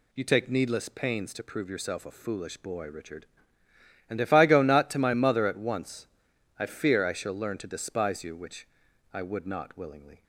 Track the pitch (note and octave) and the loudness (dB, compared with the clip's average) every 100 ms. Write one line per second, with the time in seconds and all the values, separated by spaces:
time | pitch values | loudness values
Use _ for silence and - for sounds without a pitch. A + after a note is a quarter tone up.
0 | _ - B2+ C3+ - C3 B2+ A2+ - - | _ -10 2 2 4 0 2 0 -4 -6
1 | C3 A2+ F#2 - - A2 F#2 F#2 - F2 | -4 -4 -6 -10 -8 -8 -6 -8 -6 -6
2 | - - - G#2+ E2 - G2 F2 D#2 D2+ | -8 -12 -6 -6 -6 -10 -8 -8 -8 -12
3 | - D2+ - _ _ _ _ _ - _ | -14 -16 -16 _ _ _ _ _ -20 _
4 | _ A2+ A#2 D#3 D#3+ D3 C3+ C#3 - C#3 | _ -4 6 8 8 8 8 4 4 0
5 | C3 A#2+ C3+ A#2 G#2 G2 A2 G2+ E2 - | 0 4 2 4 0 -2 -4 -6 -8 -16
6 | - _ _ _ _ - G#2 - D#3 A2+ | -20 _ _ _ _ -8 -8 0 2 4
7 | F2+ - G#2 G2 G#2+ F#2+ F#2+ - - A2+ | 2 -2 -6 -6 -6 -8 -10 -10 -6 -2
8 | G#2 F#2+ E2+ E2 E2+ - - _ _ _ | -2 -2 -10 -10 -12 -14 -20 _ _ _
9 | _ G2 F2+ G2+ F2 F#2+ D2 - E2+ D2 | _ -10 -6 -6 -6 -8 -8 -12 -12 -12
10 | C#2+ D2+ | -20 -20